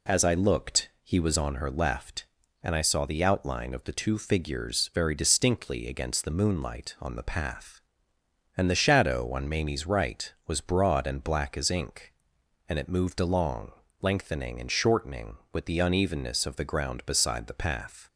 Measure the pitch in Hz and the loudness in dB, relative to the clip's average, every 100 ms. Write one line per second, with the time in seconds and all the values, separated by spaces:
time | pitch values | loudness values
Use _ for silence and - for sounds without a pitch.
0 | - 92 90 85 101 78 - - - _ | 0 2 4 4 4 2 0 -4 -4 _
1 | - 92 80 78 73 67 71 67 76 64 | 0 2 2 2 0 -2 -4 0 0 0
2 | - - - _ _ _ - 80 76 78 | -8 -14 -14 _ _ _ -2 0 2 0
3 | 71 78 90 98 69 62 60 64 - - | 0 2 2 2 0 -4 -4 -6 -6 -4
4 | - 107 - 101 78 65 58 - - - | -2 -2 0 0 0 -6 -4 -2 -2 0
5 | 82 73 80 - 127 117 - 64 60 67 | 0 2 2 4 4 2 -4 -8 -6 -6
6 | 64 - - 82 104 90 62 57 - - | -4 -4 -2 2 2 2 -4 -8 -14 -10
7 | 69 58 - 85 71 - - - _ _ | -8 -6 -4 -4 -4 -8 -16 -20 _ _
8 | _ _ _ _ _ - 90 87 - 143 | _ _ _ _ _ 0 2 4 6 6
9 | 82 62 60 65 69 78 76 69 80 101 | 6 0 -2 -4 -2 -2 -2 -4 0 2
10 | 67 - - _ - 80 - 90 98 71 | 2 -4 -12 _ -6 -6 0 4 4 4
11 | 69 69 82 76 71 - 73 90 71 - | 0 -4 -2 -2 -2 -4 -2 -2 -4 -12
12 | - _ _ _ _ _ - 78 67 90 | -20 _ _ _ _ _ -4 -4 0 0
13 | 92 - 87 92 80 58 52 - _ _ | 0 0 2 2 2 -2 -10 -18 _ _
14 | 95 98 - 76 62 60 62 - 113 113 | 0 0 -2 -6 -6 -8 -4 0 4 2
15 | 65 64 55 - _ 82 - 82 87 92 | 0 -10 -12 -16 _ -6 -2 2 4 4
16 | 98 73 60 - 76 - 73 78 69 62 | 2 0 -4 -4 -4 -4 -2 -2 -2 -6
17 | - 69 71 58 55 - 80 62 - - | -2 0 0 -2 -8 -4 -2 -4 -8 -16
18 | - | -20